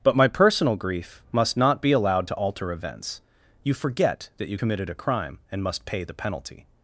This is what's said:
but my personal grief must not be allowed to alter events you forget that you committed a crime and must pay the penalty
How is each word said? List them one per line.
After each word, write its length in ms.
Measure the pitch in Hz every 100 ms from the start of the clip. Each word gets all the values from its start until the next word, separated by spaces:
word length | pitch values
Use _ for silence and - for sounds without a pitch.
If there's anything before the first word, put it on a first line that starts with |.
but 120 | 135
my 120 | 127 131
personal 480 | - 208 208 147
grief 460 | 101 92 90 87 - _
must 240 | 117 113
not 260 | - 131 143
be 100 | 139
allowed 360 | 139 98 92 87
to 60 |
alter 380 | - 101 - 92
events 480 | 85 82 55 - - _ _ _ _
you 120 | 139
forget 560 | 135 143 123 156 71 - _
that 100 | 82
you 100 |
committed 360 | 101 117 101 90
a 60 |
crime 440 | 87 - 120 76 65 _
and 120 | 98
must 220 | 95 -
pay 180 | - 101
the 100 | 82
penalty 540 | 80 107 80 - - - _